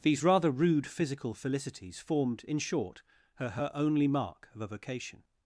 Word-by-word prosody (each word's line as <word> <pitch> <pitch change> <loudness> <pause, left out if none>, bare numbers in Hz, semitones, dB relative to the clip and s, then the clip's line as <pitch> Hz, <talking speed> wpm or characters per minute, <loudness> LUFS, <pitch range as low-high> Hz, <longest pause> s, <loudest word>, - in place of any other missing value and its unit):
These 150 -2 +3
rather 180 -1 +7
rude 150 0 +3
physical 140 - -3
felicities 130 - -5
formed 135 -8 -1
in 150 - -1
short 145 - -3 0.3
her - - -4
her 145 0 -3
only 145 0 +3
mark 140 -5 -2
of 110 - -12
a 110 - -5
vocation. 120 +4 -9
140 Hz, 165 wpm, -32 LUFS, 125-150 Hz, 0.3 s, rather